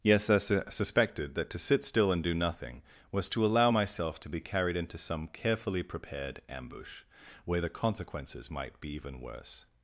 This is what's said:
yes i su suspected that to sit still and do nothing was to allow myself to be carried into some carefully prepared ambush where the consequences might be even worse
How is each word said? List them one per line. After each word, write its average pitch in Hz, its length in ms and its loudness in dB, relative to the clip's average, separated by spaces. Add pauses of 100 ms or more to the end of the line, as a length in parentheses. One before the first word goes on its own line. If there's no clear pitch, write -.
yes 104 280 6
i 104 80 8
su 98 300 2
suspected 98 680 0
that - 160 -2
to 85 80 -6
sit 139 240 4
still 101 280 4
and 87 120 2
do 85 100 0
nothing 82 480 -2 (300)
was 98 180 0
to 113 160 2
allow 117 240 6
myself 98 540 0
to 78 80 -12
be 80 100 -4
carried 90 380 0
into 82 200 -6
some 80 300 -4
carefully 104 560 -2
prepared - 640 -8
ambush - 560 -12 (400)
where 87 160 0
the 85 100 0
consequences 76 800 -4
might 69 300 -8
be 73 100 -8
even 69 300 -8
worse - 460 -12 (180)